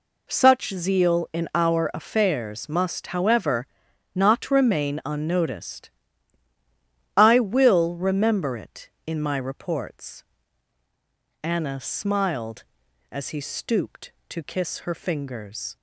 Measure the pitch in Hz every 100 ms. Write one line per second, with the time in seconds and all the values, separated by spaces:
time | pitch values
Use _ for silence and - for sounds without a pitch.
0 | _ _ _ - 262 262 - 185 170 190
1 | 175 170 170 170 165 170 170 165 165 165
2 | - 220 202 139 107 107 - 160 180 -
3 | - 180 190 233 160 123 - _ _ _
4 | _ 180 196 233 - 269 254 165 143 147
5 | 143 147 156 180 156 95 - - - _
6 | _ _ _ _ _ _ _ _ _ _
7 | _ - 214 240 208 240 262 185 170 170
8 | 190 196 220 208 147 117 - - - _
9 | - 160 151 139 127 135 - 156 98 -
10 | - - _ _ _ _ _ _ _ _
11 | _ _ _ _ 165 170 151 135 - -
12 | 202 202 190 135 113 110 - _ _ _
13 | _ 131 - 151 - - - 226 123 -
14 | - _ _ 175 - 185 180 - - 165
15 | - 151 139 120 101 98 - -